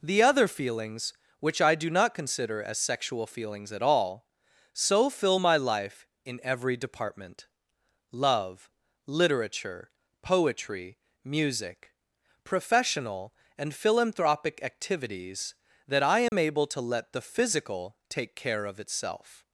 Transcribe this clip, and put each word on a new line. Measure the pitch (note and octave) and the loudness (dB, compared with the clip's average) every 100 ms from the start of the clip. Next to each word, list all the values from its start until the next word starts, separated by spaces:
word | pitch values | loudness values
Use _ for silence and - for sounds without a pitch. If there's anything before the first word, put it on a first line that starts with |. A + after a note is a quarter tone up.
The | D3+ G3+ | 2 6
other | A#3+ C#4 G#3 | 6 6 4
feelings, | - C3 A2+ A2 A2+ - _ _ _ | 2 -4 -4 -6 -8 -10 _ _ _
which | D3+ - | -4 4
I | D#3 | 4
do | D#3+ E3 | 4 2
not | E3+ A#3 | 2 2
consider | - C#3 - A#2 A2 | 0 -6 -4 -4 -4
as | G#2 A2 | -4 -4
sexual | - A#2+ - A#2+ A2 | -2 -4 -4 -6 -6
feelings | - G#2+ G#2 G2+ | -8 -10 -10 -10
at | G#2 | 0
all, | B2+ C#3 F#2+ G2+ _ _ _ _ _ | 4 4 2 -6 _ _ _ _ _
so | - - G3+ C4+ | -4 2 4 4
fill | - G3 | 2 2
my | F#3 F3+ D#3+ | 4 4 4
life | B2+ G#2+ G2+ - _ _ | 2 -2 -4 -12 _ _
in | - B2 | -14 -8
every | B2+ C3 B2+ B2+ | -4 -2 -2 -2
department | B2+ - G#2+ G2 F#2 - - _ _ _ _ _ _ | -6 -6 -8 -6 -16 -18 -20 _ _ _ _ _ _
love, | A#2+ C#3 A#2 F#2 F#2 - _ _ _ - | 0 2 2 -2 -12 -20 _ _ _ -6
literature, | D3+ F3 C3+ G#2+ - G2+ F2 - _ _ _ | 2 4 4 -2 -6 -10 -12 -16 _ _ _
poetry, | - F#3 D#3 - - G2 F#2 - _ _ | 0 4 4 0 -8 -8 -8 -16 _ _
music, | C3 D3 D3+ A#2 F#2 - - _ _ _ _ _ | -6 -2 0 -2 -8 -12 -20 _ _ _ _ _
professional | - C#4 - A#3+ B3 - A#2+ F#2+ G2+ _ _ - | -4 -4 4 2 2 -4 -6 -10 -12 _ _ -8
and | C#3+ | -8
philanthropic | C#3+ A3 A3+ A#3 G3+ D#3+ D3 E3 - | 0 2 4 2 2 2 2 -2 -6
activities | C3 _ - F#3 B2 F#2+ F#2 F#2+ - - _ _ - | -12 _ -6 -4 -4 -8 -10 -10 -12 -14 _ _ -2
that | C#3 | 0
I | C#3 G#3 | 2 2
am | A#3+ G#3 | 2 2
able | D#3 D3+ D3 | 0 0 -2
to | C#3+ | -2
let | A#2+ A#2 - | -4 -4 -4
the | B2+ | -10
physical | - - A#3+ E3 - F#2+ F#2 _ _ | -6 -2 0 0 -4 -8 -8 _ _
take | - A#2+ | -8 -8
care | - C3 G#2+ | -6 -4 -4
of | G2+ G2 | -6 -10
itself. | G#2 - G2 F2+ - - _ | -10 -6 -6 -10 -14 -20 _